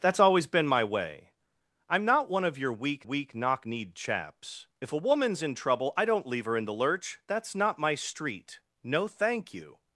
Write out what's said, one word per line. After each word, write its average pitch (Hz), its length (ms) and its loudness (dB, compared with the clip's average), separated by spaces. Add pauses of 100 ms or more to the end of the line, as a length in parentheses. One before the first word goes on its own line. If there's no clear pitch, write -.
That's 185 180 2
always 185 280 8
been 160 200 2
my 127 160 6
way. 90 460 -2 (580)
I'm 190 180 0
not 254 220 4
one 185 160 0
of 160 140 0
your 135 160 -2
weak 139 340 -4
weak 135 340 -6
knock 123 320 -2
kneed 113 300 -6
chaps. - 720 -8 (140)
If 127 100 -10
a 151 60 -2
woman's 233 440 0
in 147 140 -4
trouble, 131 420 0
I 185 60 2
don't 214 240 0
leave 123 200 -4
her 113 100 0
in 110 80 -2
the 107 80 -6
lurch. 139 540 -4
That's 214 280 -6
not 202 240 0
my 151 160 0
street. - 640 -10 (240)
No, 151 240 0
thank 220 460 -4
you. 78 240 -14 (180)